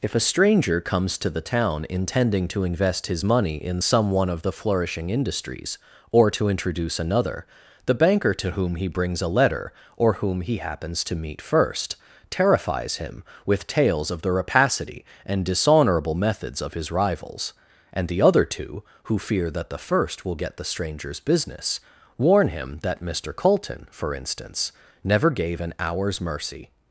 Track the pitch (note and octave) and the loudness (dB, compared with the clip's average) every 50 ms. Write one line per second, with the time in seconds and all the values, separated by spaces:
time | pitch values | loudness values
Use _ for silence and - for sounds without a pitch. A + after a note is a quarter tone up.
0 | - - - A#2 - - - E3+ F#3+ G#3 A3 G3 C3+ - E2 F2 - - G2 F#2 | -4 0 0 2 2 2 4 4 4 6 6 4 4 2 0 0 0 0 0 0
1 | F#2 F#2 - - - F2+ D#2 D#2+ - - - A#2+ A#2 F#2+ D#2 D2+ D2+ - F2+ F#2 | 0 0 -2 -2 -2 -2 -2 -4 -4 -2 0 0 0 0 0 -2 -4 -4 -4 -4
2 | F#2 - - B2+ B2 A#2 G2+ F#2+ F2+ E2 - G#2 F#2+ F2 F2 D#2+ G2 F#2 F2 - | -4 0 0 2 2 2 2 0 0 0 -2 -2 -2 -2 0 2 2 0 0 -2
3 | - - F#2 E2 F#2+ G2+ A#2 B2 G#2+ E2 D#2 D2 - F2+ F2+ F2+ - - - A#2 | -4 -4 -4 -2 2 2 2 2 2 0 -4 -4 -4 -4 -2 -2 0 2 2 2
4 | G#2+ G2+ F#2+ F#2+ F#2+ F#2 F2 E2 - G2 - - - G#2+ G2 F2+ F2 - - E2 | 4 4 2 2 2 0 -2 -2 -4 -4 -6 -2 -2 0 0 0 0 -2 -4 -6
5 | E2 F2 G#2 C3+ C3+ F#2+ - - - C#2+ C2 - - - - - _ _ - - | -4 -2 -2 -2 -2 -2 -4 -6 -6 -8 -10 -8 -8 -10 -10 -10 _ _ -20 -20
6 | _ _ - A#2 A2+ G#2 - - A2 G#2 G2 F#2 - F#2 D#2+ F2 E2+ D#2+ - - | _ _ 6 6 6 6 4 0 0 0 0 0 -2 -4 -2 -2 -4 -4 -2 -4
7 | E2 E2 F#2+ A#2 G#2+ - - - - _ - - - - _ _ _ - - - | -2 0 2 2 0 0 -6 -8 -12 _ -20 -20 -20 -20 _ _ _ -2 2 4
8 | D#3 F3+ G3+ G3+ - A2+ F#2+ - - F#2 E2+ G2+ F#2 F2 F2 D#2+ F#2+ F2+ D2+ - | 4 4 4 4 2 0 0 0 -2 -2 0 0 0 0 0 -2 -2 -2 0 -2
9 | F2+ F2+ F2+ E2 F#2 E2 F2 A#2 C3+ A2+ D#2+ A#1 G1+ - _ - - - _ _ | -2 0 0 -2 -2 0 2 4 4 4 2 -2 -6 -10 _ -18 -20 -20 _ _
10 | A#2 A2+ G2+ - - G2 F#2 F#2 F2 G2+ A#2 G2 - D#2+ D2+ - - E2 E2+ - | 2 2 2 2 -2 -2 -2 -2 -2 -4 -4 -4 -4 -6 -8 -6 -8 -6 -6 -6
11 | - - F2+ D#2+ D#2+ D#2 D2+ - - - D3+ D#3+ A2 B1 - - - - - _ | -4 -4 -4 -4 -4 -6 -8 -10 -6 0 2 2 2 2 0 -6 -8 -8 -10 _
12 | _ _ - - _ _ - - F#3 G3+ F3 - - - D2 B1+ A#1+ - - - | _ _ -20 -20 _ _ -2 2 4 4 4 4 2 -2 -4 -2 -4 -6 -6 -6
13 | E2 A#1+ - - - - - - _ - G2+ F#2+ - - - D#3 C#3+ A2+ F2 D2+ | -6 -10 -10 -14 -16 -18 -20 -8 _ 2 2 2 0 -2 2 4 4 4 4 2
14 | D#2 - F2+ D#2+ - F#2+ F2+ F#2 F2+ - - B2+ C3+ C3 - - F2 - - - | 0 -2 -4 -2 0 0 0 0 0 4 6 6 6 6 2 -4 -4 -8 -10 -16
15 | _ - - - - - G2 G2 F2+ F2 F#2 - - D3 D#3 D#3 C#3+ G#2 F2 E2 | _ -20 -20 -16 -6 -4 -2 0 0 0 0 2 4 6 6 6 6 6 4 2
16 | D#2 D#2+ D#2+ F2 G2 A2 G#2 - - B1+ C2 - - - - E2+ D#2 - E2 F2+ | 0 0 -2 0 0 0 -2 -2 -8 -8 -6 -6 -6 -6 -6 -6 -6 -2 0 0
17 | G2+ G2 E2+ - - - - - - - - _ _ _ _ _ _ _ - F#2+ | 0 0 -2 -4 -8 -14 -10 -8 -10 -10 -10 _ _ _ _ _ _ _ -6 -4
18 | F2+ F2 F2+ F2+ A#2 F3+ F3 C3+ E2+ - - - - - - - - _ _ _ | -4 -2 2 6 6 6 6 6 2 2 -2 -8 -8 -10 -10 -14 -14 _ _ _
19 | _ - A2 G2+ - - G#2+ F#2+ E2+ E2 D2 E2 E2 _ C#2+ - - - F3+ F#3 | _ -2 -2 -2 0 0 0 0 0 -2 -4 -6 -6 _ -10 -12 -4 -2 0 0
20 | A2+ - - - - F#2+ F2 D2+ F2+ - - - E2+ - - - F2 D#2 D#2 D2+ | 0 -2 -4 -8 -6 -6 -4 -4 -6 -8 -6 -8 -8 -6 -4 -4 -6 -6 -6 -8
21 | - C#2 D2 - _ - A3 D#3+ - - - - - - - - _ _ _ _ | -10 -10 -10 -6 _ 2 2 2 0 -4 -10 -6 -4 -4 -4 -4 _ _ _ _
22 | _ _ _ - A#2+ D#3+ G3 G#3 F#3 A#2+ D2+ D2+ C2+ C2 D2 D#2 - F#2+ F2 - | _ _ _ 0 4 4 6 6 4 2 0 -4 -8 -8 -8 -6 -4 -4 -4 -4
23 | F2 F2 D#2+ - - D2+ C#2+ - - G2 G#2 G2+ - - A#1+ - - - - - | -4 -6 -6 -4 -6 -8 -10 0 2 2 2 2 -2 -8 -10 -12 -12 -20 -10 -6
24 | - D2+ C#2+ C2+ C2 - - - - - - - - - _ _ - _ _ _ | -6 -6 -4 -6 -6 -8 -8 -8 -10 -10 -6 -6 -6 -6 _ _ -20 _ _ _
25 | _ F2+ G#2 G#2+ C3 E3 C3 F#2+ E2+ E2+ F2 E2 E2+ E2+ - - F2+ E2 F2 F#2 | _ 2 2 4 4 2 2 2 -2 -2 -2 -4 -6 -8 -6 -4 -4 -4 -2 -2
26 | G2 G2+ F#2 - F2+ E2 D2+ D2 - - D2 D2 - _ _ _ _ _ | -2 -2 -2 -2 -4 -4 -4 -6 -8 -10 -10 -12 -16 _ _ _ _ _